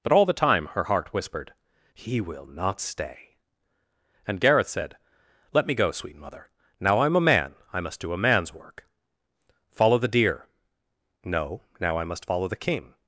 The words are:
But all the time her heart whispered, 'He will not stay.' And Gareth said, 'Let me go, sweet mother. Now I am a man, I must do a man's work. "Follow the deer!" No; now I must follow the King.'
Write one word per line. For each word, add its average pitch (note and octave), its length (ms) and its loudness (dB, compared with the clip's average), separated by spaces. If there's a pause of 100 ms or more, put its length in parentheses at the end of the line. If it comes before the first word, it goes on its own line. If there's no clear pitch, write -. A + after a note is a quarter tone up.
But - 80 0
all G3 140 6
the F3+ 80 -2
time G#2 400 2
her F2 120 -2
heart F#2 280 -2
whispered, - 400 -6 (400)
'He A#2 280 -4
will D2+ 240 -10
not E2+ 360 -4
stay.' - 560 -10 (920)
And G2 140 -4
Gareth B2+ 280 4
said, - 280 -8 (560)
'Let D#3 140 2
me C#3+ 80 -2
go, G2+ 160 2
sweet - 240 -12
mother. - 340 -18 (300)
Now G2 200 4
I C3 60 4
am D#3+ 100 0
a E3+ 120 4
man, D#2 280 2 (180)
I F#2 80 -4
must E2 200 -8
do E2+ 120 -4
a F2 40 -4
man's G2+ 360 0
work. - 340 -20 (800)
"Follow A2+ 280 4
the A#2+ 100 0
deer!" G#2+ 400 0 (760)
No; D#2+ 380 -4 (180)
now E2 160 -2
I E2 80 -4
must E2 200 -8
follow F#2 220 -2
the F2+ 100 -6
King.' F2+ 360 -8 (160)